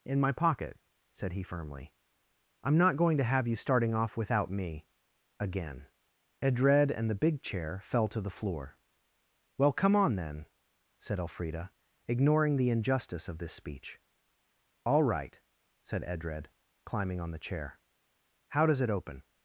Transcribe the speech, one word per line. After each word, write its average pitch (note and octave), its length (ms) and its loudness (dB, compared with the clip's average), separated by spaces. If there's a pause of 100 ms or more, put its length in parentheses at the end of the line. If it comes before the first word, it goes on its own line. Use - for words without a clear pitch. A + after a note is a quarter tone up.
"In C#3 160 0
my C3+ 120 4
pocket," D3 480 -2 (300)
said F#2 240 -4
he F#2+ 100 -4
firmly. D#2 520 -8 (680)
"I'm D3 140 2
not F3 200 4
going E3 200 4
to C3+ 60 2
have B2+ 240 0
you A#2 80 0
starting A#2 380 2
off A2+ 220 0
without A2 340 0
me, F2 380 -6 (520)
again." E2 480 -4 (540)
"EDRED C#3 480 4
AND A2+ 200 -2
THE G#2 120 -2
BIG D#3 200 0
CHAIR F2 400 -6
FELL A2+ 260 0
TO A2 140 -4
THE F#2+ 100 -4
FLOOR." D#2 480 -6 (760)
"Well, C#3 160 4
come G3 240 4
on, F3+ 200 4
then," D2+ 300 -4 (540)
said G2+ 180 -4
Elfrida, E2+ 540 -6 (360)
ignoring D3 500 4
the B2+ 120 2
injustice A2+ 600 0
of E2 80 -8
this E2+ 160 -6
speech. - 480 -12 (840)
"All D3 200 4
right," E2+ 360 -2 (420)
said - 220 -4
Edred, D#2+ 460 -6 (340)
climbing F#2 380 -4
on E2+ 100 -6
the D#2+ 60 -8
chair. D2+ 420 -8 (680)
"How D3+ 180 2
does C#3+ 160 2
it A2+ 80 0
open?" D#2+ 320 -4 (240)